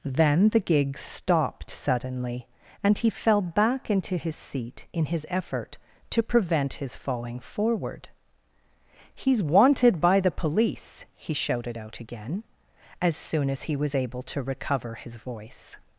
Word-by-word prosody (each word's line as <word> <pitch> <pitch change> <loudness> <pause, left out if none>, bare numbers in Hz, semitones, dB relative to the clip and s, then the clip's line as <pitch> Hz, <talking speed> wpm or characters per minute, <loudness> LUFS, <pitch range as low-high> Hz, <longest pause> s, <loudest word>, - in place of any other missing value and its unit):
Then 150 +8 +5
the 225 - +4
gig 145 -7 +1
stopped - - 0
suddenly, 125 -1 -2 0.4
and 205 +1 +5
he 230 -1 +3
fell 215 -2 +3
back 210 +8 +1
into 190 -2 +1
his 165 -2 -4
seat 125 -5 -6
in 165 -2 0
his 155 0 -3
effort 185 0 -4 0.3
to 230 - +2
prevent 170 - +1
his 135 -2 -5
falling 120 -2 -5
forward. 220 - -3 1.0
"He's 260 -6 +2
wanted 220 - +6
by 180 +3 +6
the 185 -1 +3
police," 170 +9 -1
he 155 - -5
shouted 120 -3 -1
out 110 0 -10
again, 120 - -7 0.6
as 170 -3 +3
soon 145 -4 0
as 135 - -2
he 155 - -2
was 145 0 -1
able 125 -2 -2
to 135 +2 -4
recover 130 -2 -3
his 120 +1 -11
voice. 110 -2 -9
150 Hz, 145 wpm, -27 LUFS, 125-195 Hz, 1.0 s, wanted